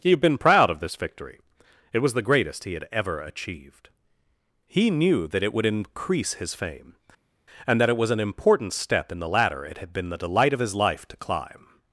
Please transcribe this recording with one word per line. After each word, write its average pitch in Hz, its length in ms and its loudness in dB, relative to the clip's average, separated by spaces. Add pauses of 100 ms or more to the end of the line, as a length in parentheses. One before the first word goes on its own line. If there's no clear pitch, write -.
He 196 80 2
had 170 120 6
been 151 180 4
proud 160 320 6
of 80 80 -6
this 82 160 -8
victory; 69 460 -12 (520)
it 117 60 0
was 123 160 0
the 120 80 0
greatest 110 400 0
he 95 100 -8
had 80 180 -10
ever 92 300 -4
achieved. 76 680 -14 (760)
He 220 220 2
knew 156 380 2
that 92 160 -2
it 104 100 -2
would 110 120 -2
increase 107 760 -4
his 87 140 -8
fame, 67 400 -12 (720)
and 117 120 4
that 120 100 4
it 120 60 2
was 113 140 0
an 113 80 0
important 107 560 2
step - 380 -2
in 87 80 -8
the 82 80 -6
ladder 85 360 0
it 78 140 -14
had 87 160 -14
been 90 160 -6
the 85 80 -6
delight 104 340 2
of 135 60 -4
his 113 160 -2
life 98 360 0
to - 60 -18
climb. - 640 -8 (160)